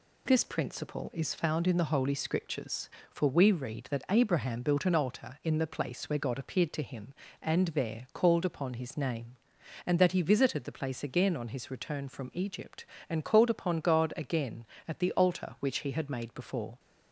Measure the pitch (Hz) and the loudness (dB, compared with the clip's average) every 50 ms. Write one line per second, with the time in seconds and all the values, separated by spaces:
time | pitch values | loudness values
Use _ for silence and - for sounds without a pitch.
0 | _ _ _ _ _ - 262 240 - _ - - 143 - - - 170 - - - | _ _ _ _ _ 2 4 4 4 _ -2 -2 -2 -2 -4 -8 -8 -8 -6 -8
1 | - - - 165 156 - - - - 156 156 165 170 180 170 180 165 120 147 135 | -8 -6 -4 -4 -4 -4 -2 -2 0 0 2 2 2 2 2 2 2 2 2 2
2 | 131 139 143 - - - - - - - - - - - - - - - - - | 2 0 -2 -2 -2 -2 -2 -4 -2 -4 -8 -8 -6 -8 -8 -8 -8 -12 -16 -20
3 | - _ _ - 156 139 127 165 196 214 196 156 139 110 110 113 - - 143 131 | -20 _ _ 0 0 2 6 6 6 6 6 2 -2 -6 -6 -8 -4 -2 -4 -4
4 | - - 196 233 247 208 190 135 104 127 117 120 123 143 143 143 - 190 175 160 | 0 2 2 2 4 4 2 0 0 -2 -4 -2 0 0 0 2 2 2 2 2
5 | 139 127 - - - 117 135 - _ 165 156 156 160 156 - - 135 120 117 - | 0 0 -4 -8 -12 -12 -14 -6 _ 0 0 0 0 -2 -2 -4 -4 -4 -4 -10
6 | - - 151 147 - 135 120 135 - - - 190 175 - - - 139 - 127 107 | -6 -4 -2 0 0 0 -2 -2 -6 -2 2 0 0 2 0 -6 -6 -6 -8 -10
7 | 101 - - - - - - _ - 160 160 175 185 165 147 151 123 110 113 117 | -10 -12 -16 -20 -20 -20 -20 _ -2 2 2 4 2 2 2 0 -2 -2 -4 -8
8 | 127 - _ - - 175 170 170 160 - - - 139 127 123 113 123 120 - 151 | -12 -12 _ 2 4 4 4 4 0 -2 -4 -4 -6 -4 -4 -6 -6 -6 -4 -2
9 | 143 127 117 113 117 117 127 _ _ _ _ _ - - - - - - 175 160 | -2 -2 -2 -4 -8 -12 -16 _ _ _ _ _ -20 -18 -18 -8 0 0 6 6
10 | 180 175 - 185 160 151 214 208 262 247 - 147 120 - - - 143 135 131 - | 6 6 6 2 4 4 6 6 6 4 2 -2 -4 -4 -6 -4 -4 -4 -4 -4
11 | - 131 127 - 190 202 170 131 117 117 110 131 - - 135 120 - - 151 139 | -6 0 2 2 2 2 2 0 -2 -4 -6 -6 -6 -8 -8 -8 -6 -4 -4 -4
12 | 139 131 - - 131 123 - 170 190 202 - - 107 - - - - - - - | -4 -6 -8 -8 -8 -6 -4 -4 -4 -4 -4 -10 -12 -12 -14 -18 -18 -18 -18 -20
13 | - _ 170 160 - - - 214 233 233 220 - - 180 165 160 - 175 160 160 | -8 _ -4 -4 0 4 6 6 6 6 2 -2 0 -2 -2 2 4 4 4 4
14 | 160 160 - - 151 - - 160 143 117 110 113 120 _ - - - - 156 _ | 4 0 -2 -8 -4 -2 0 0 0 -2 -6 -10 -14 _ -20 -14 -8 -8 -2 _
15 | 180 185 - - 185 180 165 - - - 117 _ - 135 - - - 143 - 160 | 0 0 4 4 4 4 2 -2 -8 -10 -8 _ -4 -2 -2 -2 -4 -2 -2 -2
16 | 151 135 139 120 117 117 _ - 120 - - 123 110 107 117 - _ _ _ _ | -2 -2 -4 -4 -6 -8 _ -12 -10 -6 -4 -4 -4 -6 -10 -16 _ _ _ _
17 | _ _ | _ _